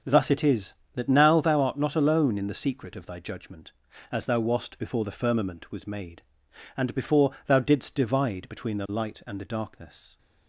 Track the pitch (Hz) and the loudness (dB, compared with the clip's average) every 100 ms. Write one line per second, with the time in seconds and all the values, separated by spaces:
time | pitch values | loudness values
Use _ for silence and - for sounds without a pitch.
0 | - 143 - 139 151 117 - _ _ - | 4 2 4 2 2 2 -2 _ _ -6
1 | 123 135 151 165 160 151 135 139 143 160 | 2 6 6 6 4 2 0 0 -2 2
2 | 143 160 143 101 101 - 143 127 92 92 | 2 2 2 0 -4 -2 -4 -4 -12 -12
3 | - 90 85 92 - 82 - _ _ - | -12 -12 -10 -10 -12 -18 -18 _ _ -20
4 | - 120 123 120 113 120 - - 110 117 | -6 -4 0 0 2 0 -2 -10 -4 -2
5 | 101 - 120 117 95 85 - - - 104 | -4 -2 0 0 -2 -6 -12 -10 -8 -8
6 | 87 85 _ _ _ - - - 123 131 | -10 -14 _ _ _ -20 -14 -4 -2 -2
7 | - 151 139 - - 135 123 143 - - | 2 4 4 0 2 2 4 2 2 -2
8 | 117 135 135 92 - - 117 104 101 107 | 0 2 0 -4 -10 -8 -4 -4 -2 -4
9 | 110 - - 101 95 113 107 _ 82 - | -4 -8 -12 -12 -6 -6 -6 _ -20 -18
10 | - _ _ _ | -20 _ _ _